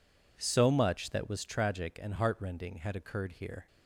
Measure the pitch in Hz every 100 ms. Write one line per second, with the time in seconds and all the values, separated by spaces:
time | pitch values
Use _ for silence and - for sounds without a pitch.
0 | _ _ _ - - - 123 143 104 85
1 | - 101 - 101 - - 104 92 82 -
2 | 104 101 113 104 95 87 87 90 104 98
3 | - 107 95 - 95 - - _